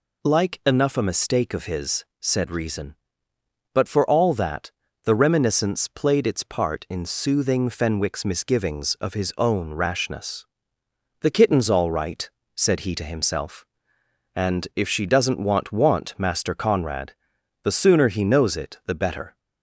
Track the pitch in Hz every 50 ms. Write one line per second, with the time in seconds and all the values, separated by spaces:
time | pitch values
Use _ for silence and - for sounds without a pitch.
0 | _ _ _ _ _ 143 151 160 185 180 - - _ 139 131 127 135 139 - 131
1 | 107 95 87 - - - 127 123 123 - - 87 - - 82 73 71 67 - -
2 | - _ _ _ - - - 101 87 90 85 85 82 80 - - 73 69 71 _
3 | _ _ _ _ _ _ _ _ _ _ _ _ _ _ _ 131 131 - - 151
4 | - - 143 160 180 180 143 107 98 78 73 - - - _ _ _ _ _ _
5 | _ 110 110 107 135 156 170 160 131 113 - - 110 98 98 - - - _ -
6 | - 143 143 143 131 120 98 - - _ - - 104 78 78 - - _ 95 90
7 | 87 - - - - 139 139 143 135 131 131 127 127 123 - - 120 113 107 101
8 | 101 98 - - - 104 90 - - - 127 120 95 85 76 73 71 - - _
9 | - 101 - 107 95 - - - 117 120 110 95 85 78 76 78 87 85 90 -
10 | - - 76 71 - - - - - _ _ _ _ _ _ _ _ _ _ _
11 | _ _ _ _ - 156 - - 226 - 156 135 110 95 104 90 87 85 82 80
12 | 78 85 80 - - - _ _ _ _ _ - - - 95 85 - 95 85 -
13 | 82 76 82 80 78 - 87 76 73 76 - - _ _ _ _ _ _ _ _
14 | _ _ _ _ _ _ _ - 92 92 90 90 - - _ - 104 - - -
15 | 104 90 131 135 123 127 127 - 101 101 101 95 - - 110 104 135 156 113 80
16 | - - - - 95 92 87 - - - 85 - - 113 104 92 85 76 71 67
17 | 69 - _ _ _ _ _ _ _ _ _ _ _ 104 - - - 190 180 156
18 | 139 113 92 107 101 98 123 147 131 98 - 82 69 - - _ _ - 90 78
19 | 95 90 78 - - - _ _ _ _ _ _